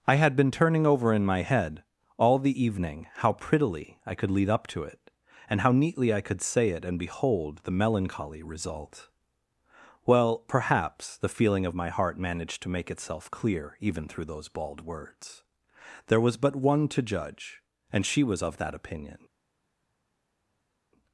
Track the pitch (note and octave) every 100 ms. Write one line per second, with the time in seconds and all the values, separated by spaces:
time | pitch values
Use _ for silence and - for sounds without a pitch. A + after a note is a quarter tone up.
0 | - C#3 D#3 C3 C#3 - E3 D#3+ D3+ C#3+
1 | A#2 G#2+ G2 F#2 E2+ B2+ E2 D2+ _ _
2 | _ - A#2 C3+ C#3 C3 A#2+ G2 F2 D#2+
3 | E2 - A#2 - - D#3 C3 D#2+ D2+ -
4 | - F#2 G2 G2 G2 A2+ - F2 C#2+ -
5 | _ _ _ - - G#2 B2+ B2+ D#3 -
6 | B2 G2+ - F2+ - B2 A2+ E2 F2 F2
7 | F2 - C#3 G2 D2+ D2+ - F#2 G#2+ G#2+
8 | F#2+ - D2+ D#2 D#2 D#2+ F2 D#2 D2+ -
9 | - _ _ _ _ _ _ - - _
10 | - B2 A#2 A#2 - C3 - C3 D#2 -
11 | - - G2 - A2 G2 F#2 F2 E2+ -
12 | F2+ D#2+ F2+ E2+ E2 - F#2 F2+ - E2+
13 | - D#2+ - - A2+ F2 C#2+ - G#2 D#2+
14 | D#2 - D#2 D#2 D2+ - D2+ D2 E2 D#2+
15 | C#2+ _ - - _ _ _ _ - -
16 | - A2 A#2+ A2+ C#3+ C#3 C3+ D3 D3 -
17 | A2+ F#2+ D2+ - - - _ _ _ G2+
18 | F#2+ - C3+ F2+ E2+ D#2+ D#2 D2+ - D#2+
19 | D2 - _ _ _ _ _ _ _ _
20 | _ _ _ _ _ _ _ _ _ _
21 | _